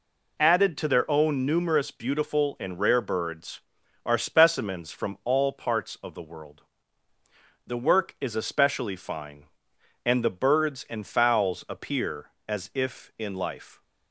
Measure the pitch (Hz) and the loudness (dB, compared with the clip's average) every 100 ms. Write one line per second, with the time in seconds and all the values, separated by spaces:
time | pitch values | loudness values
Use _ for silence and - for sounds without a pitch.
0 | _ _ _ _ 156 180 196 151 151 127 | _ _ _ _ 4 4 2 0 2 2
1 | 123 147 156 143 131 165 175 156 131 - | 4 2 2 2 0 0 2 0 0 -6
2 | 120 143 151 151 147 - 95 90 104 120 | -4 -2 0 0 0 -2 -8 0 2 2
3 | 101 95 82 82 - - _ _ _ _ | 2 -2 -2 -6 -14 -16 _ _ _ _
4 | - 117 - - 165 - 104 90 80 - | -2 -2 2 4 4 4 -4 -6 -8 -6
5 | 104 - 117 135 139 135 131 113 - - | -6 -4 -2 0 0 -2 -2 -2 -4 -12
6 | 92 90 80 80 76 73 _ _ _ _ | -12 -12 -12 -12 -14 -18 _ _ _ _
7 | _ _ _ _ _ _ - 120 131 185 | _ _ _ _ _ _ -8 -2 4 4
8 | 185 _ 127 107 - - 139 - 113 95 | 2 _ -4 -4 -2 2 2 2 -6 -6
9 | - 80 73 73 73 _ _ _ _ _ | -6 -8 -8 -16 -20 _ _ _ _ _
10 | 120 123 113 92 131 156 156 135 - 110 | 0 2 0 0 2 2 0 -4 -8 -8
11 | 101 120 120 117 98 87 - 98 - 139 | -2 2 4 4 2 -2 -10 -12 -6 -4
12 | 95 73 - _ - 104 - 135 131 - | -4 -6 -14 _ -6 -6 -4 -4 -4 -6
13 | - - 104 95 87 71 - - _ _ | -20 -10 -6 -4 -6 -6 -16 -20 _ _
14 | _ | _